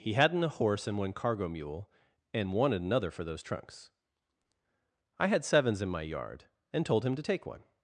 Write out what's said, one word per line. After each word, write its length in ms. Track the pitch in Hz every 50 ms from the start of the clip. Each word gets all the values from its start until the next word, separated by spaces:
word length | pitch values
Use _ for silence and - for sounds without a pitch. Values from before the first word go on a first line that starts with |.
He 120 | - 110 104
hadn't 300 | 131 143 160 175 175 170
a 60 | 151
horse 380 | - - 123 107 104 104 -
and 100 | 113 101
one 160 | 104 98 95 95
cargo 340 | - - 120 117 98 98
mule, 400 | 85 82 80 73 73 73 85 101 _ _ _ _ _ _ _ _ _ -
and 200 | 117 101 95 92
wanted 280 | 107 135 143 113 92
another 300 | 87 90 113 131 107 82
for 120 | - - 87
those 200 | 80 80 78 -
trunks. 480 | - - 69 - - - - - - _ _ _ _ _ _ _ _ _ _ _ _ _ _ _ _ _ _ _ _ _ _ _ _ _ -
I 80 | -
had 180 | 190 220 170 143
sevens 340 | - - 151 131 120 107 95
in 100 | 101 92
my 120 | 90 82
yard, 440 | 78 78 78 69 60 53 53 - - _ _ _ _ _ -
and 100 | 156 165
told 220 | - 127 110 117
him 80 | 127 131
to 80 | 131
take 260 | 151 - 196 - -
one. 180 | - - 95 - _ _ _